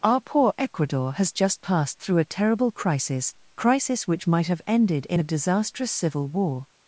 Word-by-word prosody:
Our 230 +5 +5
poor 285 -1 +2
Ecuador 140 - -2
has 195 +3 +1
just 195 -1 0
passed 165 -8 -1
through 180 -3 0
a 160 - +4
terrible 225 +8 +1
crisis 140 -9 -2 0.2
crisis, 250 -1 +2
which 175 +2 -2
might 170 0 +3
have 180 -2 -1
ended 210 - +2
in 175 -1 +1
a 170 - +3
disastrous 185 - -1
civil 145 -4 -1
war." 145 -6 -3
180 Hz, 175 wpm, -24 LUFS, 150-215 Hz, 0.2 s, Our